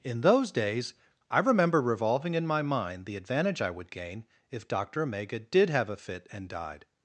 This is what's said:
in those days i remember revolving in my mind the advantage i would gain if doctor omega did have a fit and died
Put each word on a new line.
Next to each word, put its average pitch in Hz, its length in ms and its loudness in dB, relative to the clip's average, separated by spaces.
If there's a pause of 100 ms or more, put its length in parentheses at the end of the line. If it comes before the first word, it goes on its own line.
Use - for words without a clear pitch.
in 120 180 -6
those 220 300 6
days 113 440 -2 (340)
i 117 80 2
remember 170 420 4
revolving 120 540 0
in 165 140 0
my 151 160 0
mind 92 420 -2
the 104 100 -8
advantage 147 460 -2
i 101 80 0
would 87 220 -10
gain 90 340 -10 (240)
if 113 180 -10
doctor 101 340 -4
omega 107 360 -6
did 185 300 2
have 123 220 0
a 101 60 -6
fit 90 360 -10
and 98 160 -10
died 80 380 -10 (180)